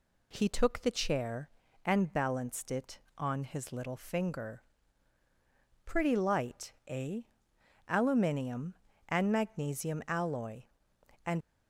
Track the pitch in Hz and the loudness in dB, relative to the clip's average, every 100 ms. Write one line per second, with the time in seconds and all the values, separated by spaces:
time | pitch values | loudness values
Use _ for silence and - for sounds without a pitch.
0 | _ _ _ - 208 - 247 - 247 - | _ _ _ 0 0 6 4 4 -4 -2
1 | - 143 117 117 147 _ _ _ - 196 | 0 0 -2 -6 -10 _ _ _ 0 2
2 | 180 151 135 127 123 - - 131 - - | 2 2 0 0 -2 -6 -4 -6 -6 -20
3 | _ - 143 135 139 147 - 123 127 131 | _ -6 -2 -2 -4 -6 -6 -8 -8 -10
4 | - 175 185 156 110 113 _ _ _ _ | -4 -2 -2 -4 -8 -10 _ _ _ _
5 | _ _ _ _ _ _ _ _ - 339 | _ _ _ _ _ _ _ _ -2 2
6 | 302 226 190 196 123 - - _ - 131 | 4 4 4 2 0 -8 -16 _ -8 -6
7 | 135 214 - _ _ _ _ _ - 190 | -4 -6 -8 _ _ _ _ _ -2 2
8 | 254 262 180 143 127 120 156 - _ _ | 4 4 4 2 -2 -4 -8 -10 _ _
9 | - 170 196 220 214 - 143 139 160 156 | -2 2 4 2 0 -2 -4 -2 -2 -4
10 | - 170 175 131 113 113 - _ _ _ | -2 -2 0 -2 -6 -10 -18 _ _ _
11 | _ _ - 170 - _ | _ _ -2 -2 -4 _